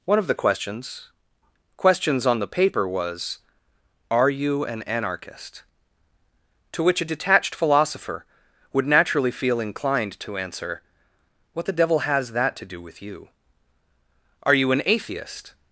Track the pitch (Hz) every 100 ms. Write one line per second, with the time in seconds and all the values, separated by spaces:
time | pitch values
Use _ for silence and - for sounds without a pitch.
0 | - 214 170 120 110 98 - 107 - -
1 | - _ _ _ _ _ _ _ 185 180
2 | - 135 127 117 101 - 190 117 95 92
3 | 87 87 - - _ _ _ _ _ _
4 | _ 117 135 139 143 143 - 113 - 117
5 | 104 87 - - - - _ _ _ _
6 | _ _ _ _ _ _ _ - 170 180
7 | 160 156 185 196 - - 156 143 151 -
8 | - 87 _ _ _ _ _ 135 135 151
9 | 170 151 127 - 127 117 107 98 139 135
10 | 104 - - 98 92 - 87 85 _ _
11 | _ _ _ _ _ 160 170 165 165 160
12 | 135 139 120 113 127 - 95 87 85 -
13 | 101 90 - _ _ _ _ _ _ _
14 | _ _ _ _ - 139 131 131 - 220
15 | - 87 - - - _ _